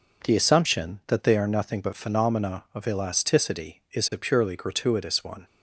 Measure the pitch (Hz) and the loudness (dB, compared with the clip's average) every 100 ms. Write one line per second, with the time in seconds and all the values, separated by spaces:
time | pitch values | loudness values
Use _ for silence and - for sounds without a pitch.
0 | _ _ - 107 - 156 165 - 82 101 | _ _ 2 2 6 4 4 -2 -4 -10
1 | - 113 - 107 104 107 98 104 95 95 | -2 0 4 2 2 0 -2 -4 -4 -6
2 | 110 107 117 113 98 92 _ 104 117 98 | -2 2 2 0 -2 -6 _ -8 -4 -2
3 | 95 87 - 156 - 87 80 - _ 123 | -2 -2 2 2 2 -6 -8 -16 _ -4
4 | - - - 127 104 90 95 - 127 110 | -4 -4 0 2 2 -2 -6 -2 0 -2
5 | 87 - 90 87 90 _ | -2 -6 -6 -14 -18 _